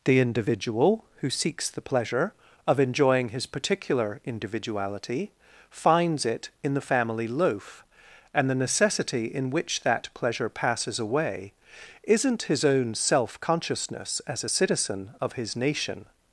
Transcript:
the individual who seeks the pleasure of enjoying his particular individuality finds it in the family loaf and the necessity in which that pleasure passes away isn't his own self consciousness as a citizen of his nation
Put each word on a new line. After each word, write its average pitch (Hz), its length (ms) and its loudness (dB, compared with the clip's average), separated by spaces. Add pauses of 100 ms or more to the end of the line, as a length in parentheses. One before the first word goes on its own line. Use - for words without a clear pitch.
the 131 140 6
individual 120 840 2 (160)
who 143 80 -4
seeks - 400 -4
the - 120 -10
pleasure 127 520 0 (340)
of 139 120 4
enjoying 131 500 4
his 120 160 -6
particular 131 800 -2
individuality 107 1040 -4 (380)
finds 165 560 2
it 113 240 -2 (140)
in 143 100 0
the 139 80 0
family 117 460 0
loaf 127 560 -2 (500)
and 135 160 2
the 131 60 2
necessity 131 680 0
in 131 240 -4
which - 340 -4
that 117 300 0
pleasure 117 360 -2
passes 120 500 -2
away 107 540 -2 (500)
isn't 233 400 2
his 151 200 0
own 135 320 2
self 127 440 0
consciousness - 880 -4
as - 160 -6
a 117 60 -4
citizen 107 640 -2 (100)
of 127 120 -4
his 113 220 -6
nation 120 500 -2 (280)